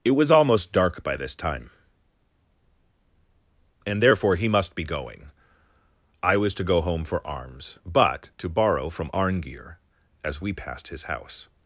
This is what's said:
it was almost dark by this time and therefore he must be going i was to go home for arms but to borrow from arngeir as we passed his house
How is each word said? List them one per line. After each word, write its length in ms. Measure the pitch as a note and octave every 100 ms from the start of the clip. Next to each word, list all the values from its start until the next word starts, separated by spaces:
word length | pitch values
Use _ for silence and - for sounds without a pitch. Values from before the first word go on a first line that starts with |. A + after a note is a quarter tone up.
it 80 | A#2
was 200 | C3+ D3
almost 400 | D#3 D3 A2 -
dark 320 | G2 F#2 -
by 120 | -
this 200 | C#2+ C2+
time 340 | - D#2+ C#2 A#1+ _ _ _ _ _ _ _ _ _ _ _ _ _ _ _ _ _ _ _ _ _
and 160 | G2+ G#2
therefore 340 | A#2+ A2 G#2
he 120 | F2+ A2+
must 260 | G#2 F#2
be 100 | -
going 480 | D2+ D2+ A#1+ A1 - _ _ _ _ _ _ _ _ _
i 140 | F2+ G2+
was 180 | G#2
to 80 | -
go 180 | F#2 F2
home 220 | E2 E2
for 220 | D#2+ F#2
arms 520 | D2+ C#2 C2 B1+ - -
but 460 | F2+ C3 F#2 C2+ - -
to 100 | F2+
borrow 400 | E2 A2 D2+ D2
from 220 | - D#2+
arngeir 600 | F#2+ F#2+ F#2 C#2 C2 - - _ _ _ _
as 160 | D2+ C#2+
we 140 | G2
passed 340 | - - B1+ -
his 160 | -
house 480 | - B1+ - - - _